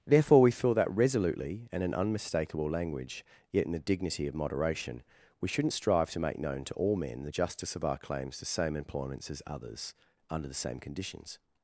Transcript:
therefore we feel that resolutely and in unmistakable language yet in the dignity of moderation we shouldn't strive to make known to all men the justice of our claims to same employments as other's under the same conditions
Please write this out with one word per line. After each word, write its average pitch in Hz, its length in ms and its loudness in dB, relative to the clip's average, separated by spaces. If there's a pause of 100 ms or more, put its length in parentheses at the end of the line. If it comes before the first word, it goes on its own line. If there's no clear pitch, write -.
therefore 147 360 10
we 123 100 8
feel 120 220 2
that 107 180 4
resolutely 104 800 2
and 90 120 0
in 87 100 0
unmistakable 80 760 0
language 78 540 -4 (280)
yet 95 140 2
in 76 60 -4
the 85 80 -2
dignity 87 480 -2
of 69 80 -6
moderation 73 680 -2 (360)
we 92 80 -4
shouldn't 151 260 0
strive 85 400 2
to - 80 -6
make 80 200 -2
known 69 260 -4
to - 100 -8
all 98 220 2
men 65 260 -6
the 73 80 -8
justice - 500 -4
of 71 80 -4
our 69 140 0
claims 67 400 -6
to - 60 -12
same 78 320 -2
employments 67 540 -8
as 69 160 -10
other's 60 480 -10 (360)
under 78 180 -6
the 67 60 -12
same - 260 -6
conditions - 580 -10 (240)